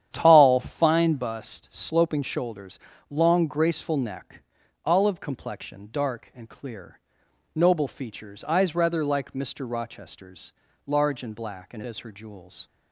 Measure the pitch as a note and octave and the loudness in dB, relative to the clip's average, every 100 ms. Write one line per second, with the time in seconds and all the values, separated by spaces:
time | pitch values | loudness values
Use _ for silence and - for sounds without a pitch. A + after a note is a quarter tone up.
0 | _ - E3 D#3+ C#3 B2+ - - D#3+ E3 | _ 4 8 10 10 6 0 0 2 4
1 | E3 C#3+ A#2+ A2+ - - - - - E3 | 2 2 -2 -6 -10 -16 -14 -12 -2 0
2 | E3 D3 C3+ D#3 A#2+ G2+ G2 - - - | 2 0 -4 -6 -6 -10 -14 -18 -20 -20
3 | _ D3 E3 F3 D#3+ C#3+ E3 D#3+ - D3 | _ 0 4 4 2 0 0 -2 -2 -2
4 | A#2+ F2+ - - _ _ _ _ - F3+ | -2 -8 -16 -20 _ _ _ _ 0 2
5 | G#3 F3+ - C3 A#2+ G#2 - G2+ G#2 C#3+ | 2 -2 -8 -8 -8 -10 -12 -14 -8 -4
6 | C#3+ A#2 - B2+ A2+ - C3+ G#2+ F2 - | -2 -4 -12 -18 -18 -12 -10 -10 -14 -20
7 | _ _ _ _ _ D#3 F3 E3+ C#3 - | _ _ _ _ _ 2 2 4 -2 -4
8 | B2 - G#2 G2+ - E3+ F#3+ E3 E3+ E3 | -10 -10 -16 -12 -2 2 2 2 0 0
9 | D3 C#3+ C3+ C3+ C3+ - B2+ A#2 A2+ - | 0 -2 -2 -6 -6 -6 -6 -4 -6 -10
10 | F2 - F#2+ F#2 - _ _ _ - D3 | -16 -16 -18 -18 -20 _ _ _ -2 0
11 | D3 C3+ A#2+ G#2+ A2+ F#2 F#2 A2+ A#2+ A2 | 0 -2 -8 -8 -8 -10 -12 -10 -8 -10
12 | A#2 G2+ A2 G2+ F2+ - - _ _ | -14 -14 -14 -14 -16 -16 -16 _ _